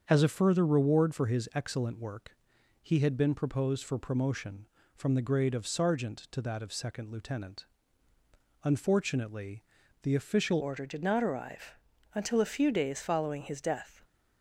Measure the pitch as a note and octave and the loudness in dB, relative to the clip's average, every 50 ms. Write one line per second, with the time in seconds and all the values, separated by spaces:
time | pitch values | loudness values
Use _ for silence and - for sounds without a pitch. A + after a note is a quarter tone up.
0 | _ - D#3+ D3 D#3 D3+ - - F#3+ F#3+ F#3 F3+ F3 D3+ D3 D3 C#3 C#3+ D3+ D#3 | _ 4 6 6 6 4 4 4 4 4 6 4 4 4 4 4 6 6 6 4
1 | D#3+ E3 D3+ - C#3 G#2+ A#2+ B2 A2+ - - D3 - - - C#3 B2 A#2 A#2 A2+ | 4 2 2 -2 0 0 0 -2 -2 -2 -6 -6 -6 -4 -4 -2 -2 -2 -4 -6
2 | A#2 G#2+ G2+ G#2+ _ - _ _ _ _ _ _ _ _ _ _ _ - E3 D3+ | -8 -10 -10 -10 _ -20 _ _ _ _ _ _ _ _ _ _ _ 0 2 2
3 | C#3 D3 C3+ B2 C#3+ C#3+ C#3+ - - C3+ - C3+ C3+ C3 C#3 C3 - - C#3 A#2 | 2 2 2 2 2 2 2 0 -4 -2 -2 0 0 0 -2 -2 -2 -4 -6 -6
4 | - - C3 B2+ C3 C#3 C3 - - G2+ G2 G2+ G#2+ _ _ _ _ _ _ - | -4 -2 0 0 0 0 -2 -4 -6 -10 -12 -12 -16 _ _ _ _ _ _ -4
5 | - C#3+ C3 C3 A#2+ B2 C#3 C3+ C3+ C3 B2+ A#2+ G#2+ - - - E3+ F3 E3+ B2+ | 0 2 2 2 2 2 2 2 2 2 0 -2 -6 -4 -2 0 2 2 2 0
6 | A#2+ A2 G2 - - _ - C3+ A2+ A#2+ A2 A2 A2+ G2+ - - - A#2+ - - | -2 -6 -8 -10 -14 _ -8 -6 -6 -4 -6 -6 -8 -8 -8 -8 -8 -8 -8 -10
7 | A2+ G#2+ A2+ A2 - - C#3 A#2 G2+ F#2+ G2 - - _ _ _ _ _ _ _ | -12 -10 -10 -12 -8 -6 -6 -6 -6 -8 -12 -16 -20 _ _ _ _ _ _ _
8 | _ _ _ _ _ _ _ _ _ _ _ _ - D3 D3 B2+ - G3 G3 G3+ | _ _ _ _ _ _ _ _ _ _ _ _ 2 2 2 2 4 2 2 2
9 | - - - C3 A2+ G#2+ G#2+ G#2+ G2+ G2 G2+ A2 _ _ _ _ _ _ _ _ | 2 0 -2 -2 -4 -4 -8 -10 -8 -10 -12 -14 _ _ _ _ _ _ _ _
10 | - C#3 C#3 C#3 - - - G#3+ G3 - F#3 D#3 C#3 C#3+ C3+ C#3 C3+ C#3 - D3 | -2 0 0 0 0 2 0 2 2 2 0 0 0 -2 -6 -6 -8 -8 -8 -4
11 | E3 F#3+ G#3 A#3 A#3+ F#3+ C#3 A#2+ A#2+ - - - - - - _ _ _ _ _ | 0 0 2 2 2 0 -2 -4 -6 -10 -14 -16 -18 -20 -20 _ _ _ _ _
12 | _ _ - G#3 G3+ - A#3+ A3+ G#3+ - - - C#4+ D4+ A#3+ F3 C#3+ C3+ C#3 - | _ _ -8 -6 -4 0 2 2 2 0 0 2 2 2 2 2 0 -2 -4 -6
13 | - - E3+ D#3+ D#3 D3+ D3 C#3+ C#3+ - D3 C#3 - E3 D3 B2 - - - - | -2 0 0 0 0 -2 -4 -6 -6 -8 -10 -4 -2 -2 -2 -2 -4 -16 -20 -20
14 | - _ _ _ _ _ _ _ | -20 _ _ _ _ _ _ _